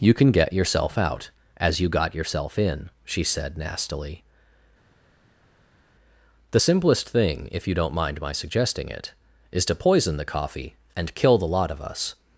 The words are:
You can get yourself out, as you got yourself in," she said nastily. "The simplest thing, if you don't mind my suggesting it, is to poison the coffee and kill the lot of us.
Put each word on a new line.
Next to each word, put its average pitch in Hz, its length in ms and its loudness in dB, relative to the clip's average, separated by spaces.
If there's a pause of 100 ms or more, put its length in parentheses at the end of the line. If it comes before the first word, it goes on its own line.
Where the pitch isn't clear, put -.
You 110 120 8
can 139 160 6
get 82 200 4
yourself 87 460 0
out, - 320 -2 (280)
as 82 220 0
you 90 80 2
got 82 280 0
yourself 78 420 -4
in," 90 320 -2 (160)
she - 180 -4
said 76 320 -4
nastily. 76 680 -8 (2250)
"The 120 80 4
simplest 170 520 4
thing, 98 420 0
if - 160 -6
you 92 80 0
don't 82 180 0
mind 76 280 -4
my 73 100 -6
suggesting 110 560 -4
it, - 260 -12 (380)
is 90 140 0
to 82 100 0
poison 175 400 2
the 73 80 -6
coffee 69 540 -8 (180)
and 87 200 -6
kill 127 220 6
the 92 80 0
lot 87 260 0
of 73 100 -10
us. - 340 -8 (240)